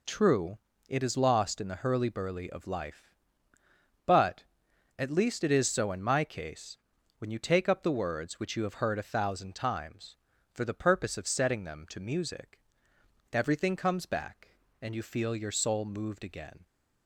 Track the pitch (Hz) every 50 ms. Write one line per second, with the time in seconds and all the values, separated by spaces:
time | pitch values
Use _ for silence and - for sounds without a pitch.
0 | _ - - - 214 196 135 98 85 87 104 - _ _ _ _ _ _ - 131
1 | 131 120 - 131 131 131 123 110 101 - - - 107 95 92 - - 127 127 123
2 | 123 117 - 101 95 95 92 90 90 - - 85 - 95 92 87 78 76 - -
3 | _ _ _ _ _ _ _ _ _ _ _ _ _ _ _ _ _ _ _ _
4 | _ - 180 160 110 90 - - _ _ _ _ _ _ _ _ _ _ _ -
5 | 139 131 147 170 220 240 - - - 147 143 139 123 - - - 110 101 92 92
6 | 98 117 131 151 156 - - - 80 80 - - - - - _ _ _ _ _
7 | _ _ _ _ 113 107 110 113 - - 165 185 180 - 190 - - 175 147 117
8 | 101 87 80 78 82 - - _ 110 - - 113 110 101 - - 120 110 107 104
9 | 101 - - 113 101 101 98 92 98 95 98 - - 127 110 80 78 80 80 -
10 | - - - _ _ _ _ _ _ _ _ - 120 110 113 _ - 175 185 185
11 | - 110 - 110 101 - - - 131 131 127 107 95 80 76 76 80 - - -
12 | 92 107 143 180 170 - - - - _ _ _ _ _ _ _ _ _ _ _
13 | _ _ _ _ _ _ - 117 120 - 151 - - 185 185 - - 185 180 180
14 | - _ - 80 76 - - _ - _ _ _ _ _ _ _ - 110 113 113
15 | 110 - - 120 113 113 117 107 110 107 - - - 117 107 107 107 107 101 104
16 | 110 107 104 - - 95 - 85 78 - - - 90 _ _ _ _ _ _ _
17 | _